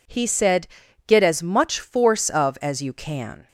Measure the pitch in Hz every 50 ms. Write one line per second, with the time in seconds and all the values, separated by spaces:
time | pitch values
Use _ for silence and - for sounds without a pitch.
0 | _ _ - 247 240 220 - - 220 190 180 180 170 _ - - _ _ _ _
1 | _ - 214 214 196 170 160 - 170 170 190 240 320 - - - - _ - 247
2 | 240 226 220 - - - - 156 143 135 131 - - 147 139 131 143 135 123 -
3 | - 156 151 135 117 101 - - - _